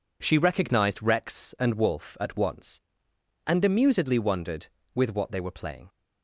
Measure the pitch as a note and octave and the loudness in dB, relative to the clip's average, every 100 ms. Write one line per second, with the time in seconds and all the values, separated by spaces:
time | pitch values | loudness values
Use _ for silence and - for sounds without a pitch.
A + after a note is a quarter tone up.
0 | _ _ - D#3 F3 - - A#2 G2+ - | _ _ 0 4 4 2 0 2 2 0
1 | G#2+ A2+ - - - - B2 G#2+ G#2+ D2+ | 0 0 0 -4 -4 0 0 2 0 0
2 | - - - - F#2+ - - - _ _ | -8 -8 -6 -2 -2 -2 -8 -8 _ _
3 | _ _ _ _ - F3 G3 G3 C#4 A3+ | _ _ _ _ -2 2 2 4 2 2
4 | C3+ B2 G#2 F#2 E2+ D#2+ - _ _ B2 | 2 0 2 -2 -4 -8 -10 _ _ -2
5 | B2 G2+ - F#2+ F2+ - E2 C2 B1 _ | 0 0 -4 -4 -6 -8 -10 -10 -18 _
6 | _ _ | _ _